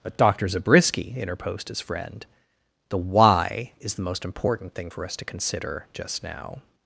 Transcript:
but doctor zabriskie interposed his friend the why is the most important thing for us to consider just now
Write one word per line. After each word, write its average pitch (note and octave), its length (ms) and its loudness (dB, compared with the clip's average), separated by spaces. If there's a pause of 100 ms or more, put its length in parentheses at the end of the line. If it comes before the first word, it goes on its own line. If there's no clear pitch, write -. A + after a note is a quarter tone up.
but - 140 -12
doctor G#2 300 6
zabriskie G2 680 4
interposed - 520 -8
his - 120 -10
friend E2+ 460 -10 (640)
the G2+ 80 -2
why F#2+ 840 4
is G#2+ 140 -8
the G2+ 60 -6
most F2+ 220 -4
important F#2 500 -4
thing F2 160 -10
for - 180 -10
us - 120 -10
to - 80 -12
consider - 640 -6
just - 320 -10
now D#2+ 380 -12 (240)